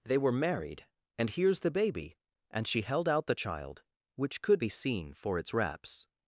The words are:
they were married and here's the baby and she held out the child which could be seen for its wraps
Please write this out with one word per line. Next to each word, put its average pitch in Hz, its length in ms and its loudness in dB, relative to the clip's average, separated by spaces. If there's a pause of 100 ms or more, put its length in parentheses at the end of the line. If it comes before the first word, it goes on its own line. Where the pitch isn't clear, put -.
they 127 140 2
were 135 140 4
married 120 540 -2 (360)
and 117 80 2
here's 185 300 2
the 170 100 0
baby 151 460 -2 (340)
and 110 180 -2
she 113 140 2
held 147 260 0
out 156 200 2
the 127 80 4
child 76 480 -6 (320)
which 139 260 -2
could 196 220 4
be 127 100 0
seen 95 440 -2
for 95 260 -2
its - 140 -4
wraps 90 540 -2 (220)